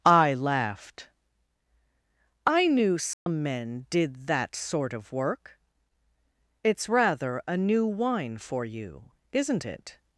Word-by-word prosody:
I 165 -4 +9
laughed." 130 -6 -3 1.4
I 345 +3 +6
knew 225 - +4
some 160 -1 -3
men 125 -3 -5
did 145 -6 -1
that 150 -7 0
sort 140 -7 -3
of 110 0 -11
work. 130 +1 -4 1.0
It's 220 -1 +1
rather 150 - +2
a 175 +2 -2
new 215 +4 +3
wine 215 - -2
for 120 +3 -5
you, 110 +1 -12 0.2
isn't 280 +2 0
it? - - -12
150 Hz, 120 wpm, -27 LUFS, 125-210 Hz, 1.4 s, I